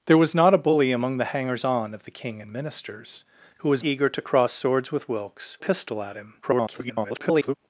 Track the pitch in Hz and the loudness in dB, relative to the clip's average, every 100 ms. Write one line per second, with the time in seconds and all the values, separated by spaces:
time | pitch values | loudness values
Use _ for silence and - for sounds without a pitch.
0 | - 160 156 165 175 190 160 156 131 123 | 6 6 6 6 6 6 4 4 4 2
1 | 127 131 117 143 131 123 131 123 107 107 | 0 -2 -2 -2 -4 -2 0 -2 -2 -10
2 | - - 123 110 107 113 147 - - 104 | -16 -12 -12 -12 -12 -10 -8 -10 -12 -16
3 | 113 - _ _ - _ 151 135 160 135 | -16 -18 _ _ -20 _ 0 2 0 0
4 | 139 135 - 135 123 - 135 131 127 143 | 0 0 2 2 2 0 0 0 0 -6
5 | - 110 101 - - - - 190 - 107 | -4 -6 -6 -12 -16 -6 -2 -2 -2 -8
6 | 101 104 107 _ - 123 110 - 120 113 | -8 -12 -18 _ 0 0 0 -6 -8 -4
7 | 104 120 - 160 135 139 | -4 -4 2 2 0 -6